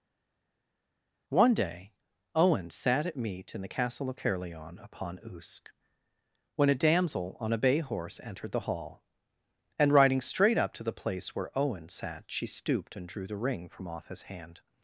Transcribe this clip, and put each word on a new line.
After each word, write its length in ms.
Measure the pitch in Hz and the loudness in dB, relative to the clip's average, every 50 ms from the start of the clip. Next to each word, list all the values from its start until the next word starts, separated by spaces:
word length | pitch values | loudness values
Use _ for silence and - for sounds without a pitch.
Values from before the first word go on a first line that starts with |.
| _ _ _ _ _ _ _ _ _ _ _ _ _ _ _ _ _ _ _ _ _ _ _ _ _ _ | _ _ _ _ _ _ _ _ _ _ _ _ _ _ _ _ _ _ _ _ _ _ _ _ _ _
One 240 | 139 160 226 254 233 | 4 6 6 6 6
day 380 | 147 101 85 87 87 92 101 _ _ _ _ _ _ _ _ _ | 4 2 0 -2 -10 -14 -18 _ _ _ _ _ _ _ _ _
Owen 340 | 160 175 190 151 98 85 87 | 4 6 6 4 2 0 -4
sat 360 | - - - 131 123 139 156 | -6 0 2 2 2 2 0
at 120 | 180 - | -2 -4
meat 360 | 139 113 107 92 92 98 - - | -2 -4 -2 -4 -6 -8 -8 -8
in 60 | 104 | -6
the 80 | 95 | -6
castle 420 | 95 - - 127 120 - - 139 131 | -4 -2 -2 -2 -2 -2 -2 -4 -6
of 80 | 127 | -6
Caerleon 640 | - - 123 95 90 90 87 82 80 78 80 85 87 | -2 0 0 0 0 -2 -6 -8 -10 -10 -12 -12 -14
upon 400 | 90 - - - 95 87 87 - - | -16 -16 -10 -6 -6 -6 -6 -8 -10
Usk, 480 | - 92 82 - - - - _ - _ _ _ _ _ _ _ _ _ _ _ _ _ _ _ _ _ | -12 -12 -12 -10 -10 -10 -12 _ -16 _ _ _ _ _ _ _ _ _ _ _ _ _ _ _ _ _
when 140 | - 143 139 | 4 4 4
a 60 | 139 | 6
damsel 600 | 131 - 156 160 180 185 170 - 98 90 92 - - | 6 4 4 6 4 2 2 0 -2 -4 -4 -6 -4
on 100 | 113 110 | 0 0
a 60 | 117 | 0
bay 220 | 110 123 127 135 160 | 4 4 4 4 2
horse 420 | 151 - 117 90 85 87 - - | 0 -2 -4 -4 -4 -6 -8 -10
entered 280 | - 113 98 - - 107 | -10 -10 -8 -8 -6 -4
the 160 | - 120 - - | -4 -2 -2 -2
hall, 340 | 95 85 78 76 80 - _ _ _ _ _ _ _ _ _ _ _ _ _ _ _ - | -4 -4 -6 -10 -12 -18 _ _ _ _ _ _ _ _ _ _ _ _ _ _ _ 2
and 120 | 151 143 | 4 6
riding 300 | 143 143 135 135 135 131 | 8 8 8 8 4 2
straight 380 | - - - - 190 226 233 165 | 0 -2 2 2 2 4 4 2
up 160 | 104 95 - | 0 -2 -4
to 80 | - | -4
the 100 | 113 113 | -4 -4
place 420 | 110 - - 117 95 90 - - - | -4 -2 -4 -4 -2 -2 -4 -4 -4
where 220 | - 92 - _ | -4 -6 -4 _
Owen 320 | 135 143 143 107 87 80 85 | 0 0 0 -2 -4 -6 -4
sat 360 | - - - 85 82 - - - | -4 -4 -4 -4 -8 -10 -10 -8
she 140 | - - 120 | -6 -6 -4
stooped 500 | 110 - - _ - 139 101 87 - - | -4 -6 -4 _ 0 0 0 -2 -6 -10
and 140 | 101 90 87 | -10 -10 -8
drew 180 | - 107 95 | -6 -8 -6
the 100 | 95 107 | -6 -4
ring 320 | 101 113 135 123 85 87 87 | -2 -2 -2 -2 -4 -8 -12
from 180 | - - 95 | -10 -10 -8
off 220 | 90 82 82 - - | -6 -8 -8 -8 -8
his 140 | 92 - | -10 -10
hand. 380 | - - 101 87 82 85 85 - _ _ _ _ | -10 -10 -12 -12 -12 -14 -16 -20 _ _ _ _